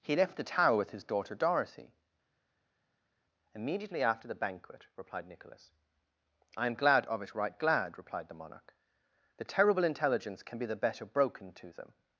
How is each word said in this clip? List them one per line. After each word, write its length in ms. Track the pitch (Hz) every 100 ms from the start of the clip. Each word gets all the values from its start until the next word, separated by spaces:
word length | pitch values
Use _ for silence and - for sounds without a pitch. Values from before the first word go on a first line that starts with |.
"He 120 | -
left 200 | 147 185
the 80 | -
Tower 360 | 131 - 165 110
with 140 | 98
his 120 | 104
daughter 320 | - 101 98
Dorothy, 580 | 101 165 170 113 - 120 _ _ _ _ _ _ _ _ _ _ _ _ _ _ _ _
immediately 480 | 107 120 196 202 170
after 240 | 120 113 120
the 80 |
banquet," 540 | 101 101 92 - - - -
replied 320 | 92 95 87
Nicholas. 440 | 85 - 57 - _ _ _ _ _ _ _ _ -
"I 80 | 120
am 80 |
glad 320 | 113 143 135 -
of 160 | 110
it 140 | 101 110
right 200 | 104 -
glad," 400 | 156 143 90 87
replied 320 | - 92 82
the 60 |
monarch; 400 | 82 80 - _ _ _ _ _ _ _ _
"the 80 |
terrible 400 | 113 - 208 185
intelligence 580 | 170 147 147 117 107 95
can 160 | - 117
be 80 | 117
the 100 | 107
better 300 | 117 - 104
broken 460 | 143 135 - 95
to 200 | - 90
them. 220 | - - _ _